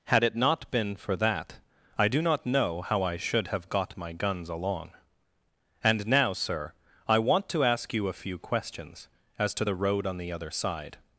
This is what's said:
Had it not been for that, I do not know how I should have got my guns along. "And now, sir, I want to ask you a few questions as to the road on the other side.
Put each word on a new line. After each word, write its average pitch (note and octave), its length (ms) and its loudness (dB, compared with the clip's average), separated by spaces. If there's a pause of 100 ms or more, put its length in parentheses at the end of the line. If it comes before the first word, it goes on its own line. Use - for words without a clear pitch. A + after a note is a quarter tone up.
Had A#2 180 4
it A2 120 0
not C3+ 360 2
been G#2 240 0
for G2 200 -2
that, F2+ 440 -2 (380)
I G#2 100 6
do B2+ 140 2
not E3 240 2
know A2 360 2
how G2 220 2
I F2 140 0
should G#2 300 0
have F#2+ 220 -4
got F#2+ 280 -2
my E2+ 160 -6
guns F2+ 360 -2
along. E2+ 440 -4 (920)
"And A2 240 4
now, B2 260 4
sir, D2+ 400 -4 (340)
I A2 120 6
want C#3 300 4
to D#3 140 0
ask A#2+ 300 2
you G#2 140 0
a F#2 60 -2
few F#2 260 -6
questions - 680 -6 (280)
as G#2 180 0
to A2 100 0
the G#2 100 0
road G2 320 0
on F#2 100 -2
the F2 160 -6
other E2 180 -6
side. D#2 480 -6 (200)